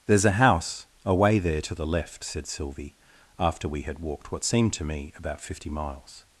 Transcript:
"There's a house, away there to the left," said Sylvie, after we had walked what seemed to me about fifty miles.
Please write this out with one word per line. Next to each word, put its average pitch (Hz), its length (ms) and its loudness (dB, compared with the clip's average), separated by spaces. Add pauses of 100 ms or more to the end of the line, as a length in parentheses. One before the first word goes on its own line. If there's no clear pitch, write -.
"There's 104 180 6
a 104 60 8
house, 101 560 4 (180)
away 101 340 4
there 82 220 0
to - 140 -8
the 80 100 -4
left," 80 380 -4
said 76 240 -10
Sylvie, 71 480 -10 (420)
after 87 300 -2
we 73 160 -4
had 73 160 -8
walked 78 320 -8
what 85 120 -6
seemed 117 300 2
to - 100 -6
me 76 320 -6
about 76 260 -8
fifty - 280 -12
miles. 73 560 -10 (160)